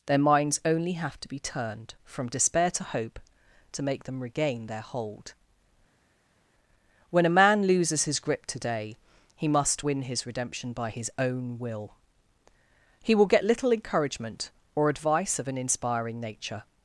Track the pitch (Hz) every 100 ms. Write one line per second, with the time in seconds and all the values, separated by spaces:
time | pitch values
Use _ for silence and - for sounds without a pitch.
0 | - 143 147 147 147 143 165 165 175 170
1 | 156 - - 139 - 147 113 107 113 -
2 | _ - 120 131 - 165 175 - - 135
3 | 113 - - _ _ _ _ - 139 131
4 | - 131 123 151 151 117 110 110 110 131
5 | 110 104 - - _ _ _ _ _ _
6 | _ _ _ _ _ _ _ _ _ _
7 | _ 175 170 175 196 208 190 185 170 156
8 | - 135 - 143 - 123 120 113 107 113
9 | _ _ _ _ 156 147 139 - 147 139
10 | 127 123 120 120 120 - 123 120 113 120
11 | 113 - 127 127 123 117 120 110 104 _
12 | _ _ _ _ _ _ _ _ _ _
13 | - 220 196 226 202 240 254 226 - 175
14 | 143 - 113 101 - _ _ - 151 139
15 | 156 156 196 - 131 131 127 - 120 120
16 | 117 117 113 104 - 104 - _